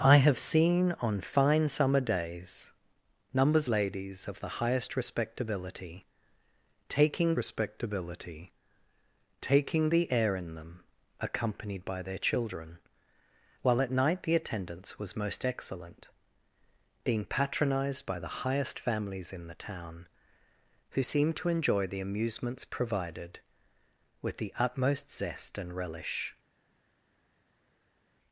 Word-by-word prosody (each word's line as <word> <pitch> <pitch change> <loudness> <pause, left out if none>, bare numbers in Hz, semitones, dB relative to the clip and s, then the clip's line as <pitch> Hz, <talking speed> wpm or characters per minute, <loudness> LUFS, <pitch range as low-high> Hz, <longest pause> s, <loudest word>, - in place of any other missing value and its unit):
I 140 +2 +11
have 140 -2 +6
seen 175 +2 +5
on 105 -5 0
fine 150 - +4
summer 140 -1 +4
days, 90 -7 -4 0.6
numbers 150 +2 +5
ladies 95 -3 -1
of 100 -1 -8
the - - -6
highest 125 +2 0
respectability 100 -7 -4 0.8
taking 165 +3 +4
respectability 95 -6 -4 0.9
taking 150 +3 +3
the 170 -3 +3
air 110 -5 +3
in 85 -3 -7
them, 80 +3 -13 0.4
accompanied 105 -4 -4
by 95 -1 -4
their 95 +1 -6
children, 85 -8 -2 0.8
while 125 0 +4
at 130 -1 +1
night 145 +8 +2
the 165 - +2
attendance 95 - -3
was 105 -3 -6
most 105 +3 0
excellent, 90 -9 -4 1.0
being 110 -3 0
patronized 140 0 0
by 95 - -2
the 85 -1 -7
highest 135 +1 0
families 100 -6 -3
in 85 -3 -9
the 85 -1 -12
town 85 -3 -10 0.8
who 135 - +1
seemed 150 +4 +3
to 175 - -1
enjoy 150 - +2
the 95 +1 -5
amusements 115 +5 -3
provided 90 -7 -4 0.8
with - - -4
the 105 -3 -5
utmost 130 +3 +1
zest - - -4
and 90 0 -6
relish. 85 -3 -4
110 Hz, 115 wpm, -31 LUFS, 95-135 Hz, 1.0 s, I